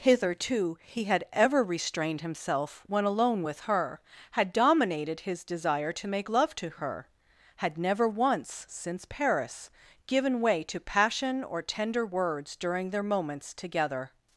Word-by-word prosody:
Hitherto 190 -6 +3
he 230 - -5
had 190 -4 +2
ever 255 +5 +6
restrained 160 -4 -2
himself 150 -3 -3
when 205 +1 +1
alone 215 0 +3
with 150 -2 -5
her, 180 -7 0 0.3
had 200 -4 +1
dominated 190 - +4
his 180 -3 -6
desire 165 -3 -1
to 205 +4 -7
make 200 +1 -3
love 255 +8 +3
to - - -6
her; - - -7 0.5
had 170 -5 -3
never 200 +7 +3
once, 240 +3 0
since 175 +2 -8
Paris, 285 -1 -1 0.3
given 265 -2 +2
way 215 -8 +3
to 180 +2 -7
passion 230 - +2
or 170 - -5
tender 225 +5 -1
words 175 -7 -2
during 180 +2 -3
their 205 -1 0
moments 175 -9 -3
together. 150 -7 -3
190 Hz, 145 wpm, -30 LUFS, 165-230 Hz, 0.5 s, ever